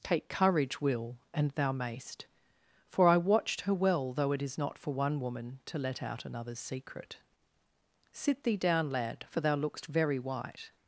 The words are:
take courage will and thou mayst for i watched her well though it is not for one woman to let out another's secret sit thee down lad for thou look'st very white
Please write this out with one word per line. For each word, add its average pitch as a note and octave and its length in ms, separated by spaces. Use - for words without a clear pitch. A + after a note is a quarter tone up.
take - 260
courage E3+ 520
will A#2+ 380
and D3+ 180
thou C#3 200
mayst B2 540
for F#3 180
i E3+ 100
watched G3 440
her G3+ 120
well E3+ 400
though C#3 180
it C#3 100
is C#3 160
not D3 200
for - 160
one C#3+ 260
woman B2 480
to - 100
let C3 240
out A#2 240
another's A#2+ 340
secret - 580
sit - 320
thee A3 140
down E3 320
lad B2 380
for - 140
thou D3+ 140
look'st D3 320
very D3 320
white B2+ 520